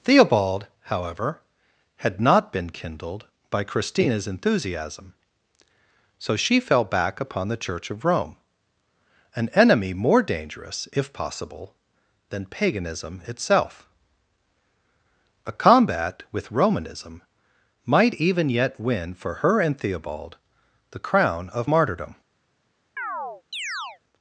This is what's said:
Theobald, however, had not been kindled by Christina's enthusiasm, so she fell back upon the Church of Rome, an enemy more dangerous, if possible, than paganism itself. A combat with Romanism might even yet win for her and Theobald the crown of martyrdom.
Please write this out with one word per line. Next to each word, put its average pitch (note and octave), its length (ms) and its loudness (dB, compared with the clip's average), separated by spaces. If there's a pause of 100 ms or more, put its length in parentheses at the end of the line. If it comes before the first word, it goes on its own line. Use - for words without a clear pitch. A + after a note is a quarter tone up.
Theobald, G#2+ 600 6 (200)
however, F#2 560 -6 (560)
had G2 220 -2
not D#3 320 4
been F2 200 -4
kindled E2+ 560 -12 (240)
by G#2 120 -2
Christina's A2+ 640 0
enthusiasm, F#2 880 -6 (1040)
so - 180 -2
she A#3+ 240 2
fell C3+ 240 2
back F#2+ 360 -2
upon G2+ 300 -6
the A2+ 120 -6
Church - 300 -8
of A2 120 -10
Rome, C#3+ 320 -2 (1000)
an A2+ 180 -4
enemy D3+ 400 6
more C#3+ 300 4
dangerous, - 680 -8
if C#3 220 -4
possible, - 600 -10 (540)
than G2 180 -8
paganism F2 800 -4
itself. - 600 0 (1600)
A A2+ 60 -6
combat A2 800 4
with G2+ 200 -6
Romanism G2+ 680 -2 (640)
might F#3 300 4
even E3+ 340 0
yet B2 320 0
win G2 340 -2
for F2 220 -8
her G#3 240 2
and D3+ 180 0
Theobald D#2+ 600 -6 (540)
the G#2+ 80 -14
crown F#2 500 2
of A#2+ 220 -4
martyrdom. A#2 480 0 (2000)